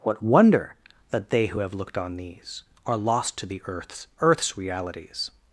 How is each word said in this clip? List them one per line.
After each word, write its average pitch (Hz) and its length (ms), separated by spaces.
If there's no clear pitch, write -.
What 107 200
wonder 135 540
that 104 180
they 113 200
who 101 120
have 98 160
looked 98 240
on 90 160
these 90 480
Are 120 100
lost 117 420
to 104 80
the 95 180
earth's - 420
earth's 160 360
realities! 92 760